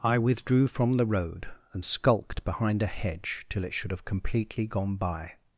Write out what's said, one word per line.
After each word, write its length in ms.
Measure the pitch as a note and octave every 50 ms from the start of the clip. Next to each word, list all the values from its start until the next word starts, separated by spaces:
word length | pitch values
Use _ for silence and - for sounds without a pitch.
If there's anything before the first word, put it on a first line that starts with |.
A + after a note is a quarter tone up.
| -
I 140 | A2+ A#2+
withdrew 480 | B2 A2+ B2 B2+ - - - B2+ B2+ C3+
from 280 | C3 - - B2 A#2+ C3
the 120 | B2 A#2+
road, 420 | A2 G#2+ F#2+ F2 E2 F2 F2+ - - - - _ _ -
and 120 | F#2+ -
skulked 640 | - - - - C3 A#2 G2+ - - - - -
behind 360 | G2+ - - A2 G#2+ G#2+ G#2
a 60 | G#2+
hedge 580 | F#2+ - - - F#2+ D#2+ E2+ - - - - - -
till 160 | - G2+ F2+
it 80 | - -
should 180 | - - F#2
have 140 | F#2+ - -
completely 600 | - G2 F#2+ - - - A#2 A2 - - - A2
gone 300 | G#2+ - G2 G2 G2 G2
by. 380 | F#2+ F#2+ F2+ E2+ D#2+ D#2+ E2+ - _ _ _ _